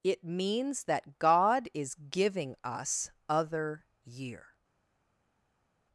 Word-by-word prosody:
"It 190 0 0
means 205 +11 -2
that 145 -1 -3
God 185 +11 +6
is 140 -3 -5
giving 170 - -1
us - - -2 0.2
other 155 0 -1 0.2
year!" 125 -2 -13
165 Hz, 90 wpm, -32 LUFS, 145-190 Hz, 0.2 s, God